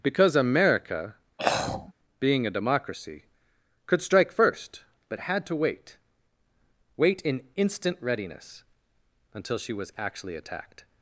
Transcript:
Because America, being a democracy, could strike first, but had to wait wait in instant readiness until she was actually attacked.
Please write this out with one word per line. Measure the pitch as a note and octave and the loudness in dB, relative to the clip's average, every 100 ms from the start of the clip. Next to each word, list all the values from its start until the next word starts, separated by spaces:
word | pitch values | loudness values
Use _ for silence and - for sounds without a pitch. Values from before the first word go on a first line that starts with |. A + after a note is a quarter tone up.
Because | C#3 - F#3+ | 0 4 4
America, | C#3+ B2 C#3 F#3+ A2+ - E2+ F#2 - _ - - - - - - _ _ _ | 6 4 4 4 2 0 -6 -6 -14 _ -4 -2 0 -2 -6 -12 _ _ _
being | C3+ C#3 A2 | 0 2 0
a | |
democracy, | F#2+ A2 C3+ - E2+ - D2+ _ _ _ _ _ _ - | -2 0 -2 -2 -12 -12 -16 _ _ _ _ _ _ 0
could | F3 | 0
strike | - F#3+ F#3 | 4 4 4
first, | - A3 - - - _ _ _ | 4 2 2 -16 -20 _ _ _
but | A2 | -10
had | - F#3+ - | -4 -6 -4
to | D#3+ | -2
wait | D3+ D#2+ - - _ _ _ _ _ _ _ _ _ - | -2 -2 -16 -20 _ _ _ _ _ _ _ _ _ 0
wait | E3 F#3+ | 2 2
in | D3 C3 - - | -2 -4 -6 -2
instant | G3+ - F3+ F3 | -2 0 -4 -4
readiness | A#2+ A#2 F#2+ - - - _ _ _ _ _ _ _ | -4 -4 -6 -12 -18 -20 _ _ _ _ _ _ _
until | G#2+ - A2+ | -14 -6 -6
she | - | -4
was | G#2 F#2+ - | -8 -8 -8
actually | G2+ - F#2+ D#2+ | -8 -8 -10 -10
attacked. | - E2 - - _ _ | -10 -12 -14 -20 _ _